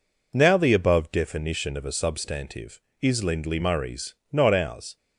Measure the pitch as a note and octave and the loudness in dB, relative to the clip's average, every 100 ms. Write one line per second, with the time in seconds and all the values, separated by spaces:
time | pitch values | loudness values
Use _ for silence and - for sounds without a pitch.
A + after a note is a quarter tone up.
0 | _ _ _ B2 D#3 F#3+ D#3 G2+ F2+ E2+ | _ _ _ 4 4 6 4 4 6 4
1 | D#2+ F2 D#2 D#2 D#2 D#2+ D2+ C#2+ C#2 - | 2 -4 -2 -4 -4 -4 -6 -6 -6 -4
2 | E2 D#2 - D2 C#2 - A1 - _ _ | -4 -4 -8 -8 -8 -12 -14 -18 _ _
3 | C3 A#2+ F#2+ E2 D#2 D#2+ F2+ E2 B1+ B1 | -2 0 -2 -2 -2 -2 0 -2 -4 -10
4 | - _ _ C#3+ B2 F#2+ D2+ A1+ - - | -14 _ _ 2 4 4 0 -8 -16 -20
5 | _ | _